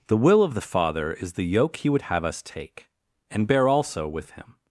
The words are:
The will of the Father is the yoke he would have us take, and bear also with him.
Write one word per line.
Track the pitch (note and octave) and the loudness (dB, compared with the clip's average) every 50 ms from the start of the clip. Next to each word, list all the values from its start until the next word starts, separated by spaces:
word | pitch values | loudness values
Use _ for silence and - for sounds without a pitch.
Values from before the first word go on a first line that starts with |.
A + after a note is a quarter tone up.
| _ | _
The | - A2 | 0 2
will | A2 B2 E3 G#3 G#3+ G#3 | 4 6 6 6 6 4
of | D#3+ A#2+ | 2 0
the | G#2 | -8
Father | - - - F#2 E2+ D#2+ D#2 D#2+ D2+ D#2 - | -8 -2 0 0 0 0 -2 -2 -4 -4 -6
is | - - F2+ - | -6 -10 -8 -4
the | - F#2 | -4 -2
yoke | E2+ F#2 G#2+ C3+ D#3+ - | 0 2 2 2 0 -2
he | - - C#3+ | -4 -2 -2
would | C#3+ C#3 - | -2 -2 -2
have | - F2+ E2+ E2 | -2 -4 -2 -2
us | E2 D2+ - | -4 -6 -8
take, | - - - D#2+ C#2+ - _ - - _ _ _ _ _ _ _ _ _ | -14 -14 -14 -14 -14 -14 _ -20 -20 _ _ _ _ _ _ _ _ _
and | - G#2 A2 | -4 -4 0
bear | G#2+ C3+ C3+ B2+ | 2 4 4 4
also | C3 C#3 D3 C#3+ - - - D#2 | 4 2 2 0 -4 -6 -6 -6
with | D2+ D2+ D#2+ D2 - | -6 -6 -8 -10 -10
him. | - - - - - _ _ _ | -20 -20 -20 -20 -20 _ _ _